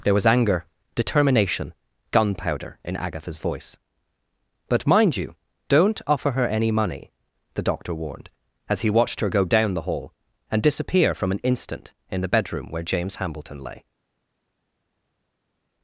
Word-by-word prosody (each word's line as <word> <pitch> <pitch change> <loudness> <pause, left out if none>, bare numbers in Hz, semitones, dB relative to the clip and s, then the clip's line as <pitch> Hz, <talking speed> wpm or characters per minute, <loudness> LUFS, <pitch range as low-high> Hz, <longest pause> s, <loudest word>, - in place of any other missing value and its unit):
There 100 - +3
was 100 +2 +4
anger, 115 -7 +4 0.3
determination, 120 -4 +2 0.4
gunpowder 105 -4 0
in - - -6
Agatha's 80 - -6
voice. 80 - -4 0.9
"But - - 0
mind - - +5
you, - - -6 0.3
don't 185 +10 +4
offer 145 -1 +1
her 125 -1 +1
any 110 +1 0
money," 110 -11 -2 0.4
the - - -3
doctor 85 - -3
warned, 80 -3 -9 0.4
as - - +3
he 110 - +1
watched 115 +3 +2
her - - +1
go 100 -3 +2
down 110 +1 +3
the 90 - -3
hall - - -5 0.4
and 110 - 0
disappear 155 +6 +4
from 95 -2 -2
an 100 - -2
instant 125 0 -1 0.2
in 95 - -3
the 95 - -2
bedroom - - 0
where 80 0 -6
James 90 +2 0
Hambleton 75 -5 -7
lay. 65 - -12
105 Hz, 150 wpm, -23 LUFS, 90-120 Hz, 0.9 s, mind